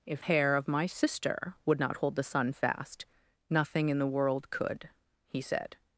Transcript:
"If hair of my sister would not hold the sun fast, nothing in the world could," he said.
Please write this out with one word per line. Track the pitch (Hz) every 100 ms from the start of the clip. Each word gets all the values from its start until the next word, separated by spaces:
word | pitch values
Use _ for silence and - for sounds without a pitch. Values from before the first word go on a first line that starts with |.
"If | - 151
hair | - 156 143
of | 143 139
my | 147
sister | 180 - 311 - - - - -
would | - 147
not | 131 -
hold | 143
the | 139
sun | 135 143 123
fast, | - 123 - 147 - - _ _ _ _
nothing | 160 151 165 151
in | 143
the | 139
world | 135 135 135 -
could," | - - 113 - _ _ _ _
he | 135
said. | - - - - _